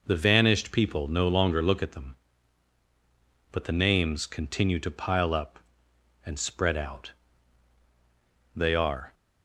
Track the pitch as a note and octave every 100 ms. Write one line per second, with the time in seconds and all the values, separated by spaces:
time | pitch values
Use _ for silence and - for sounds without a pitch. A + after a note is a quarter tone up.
0 | - F2 G#2 A2 A2+ G#2 - - G#2 D2+
1 | D2 E2+ F2+ F#2 F#2+ E2 E2+ G2 D2+ -
2 | C2+ B1+ _ _ _ _ _ _ _ _
3 | _ _ _ _ _ - - E2+ F#2+ F#2+
4 | D#2+ D2 - - D#2 - G2 E2+ E2+ -
5 | - F#2 E2+ D#2+ D2 - _ _ _ _
6 | _ _ - D#2 - - F2+ D#2 C#2+ C#2
7 | - - _ _ _ _ _ _ _ _
8 | _ _ _ _ _ - E2 E2 D#2 C2+
9 | - _ _ _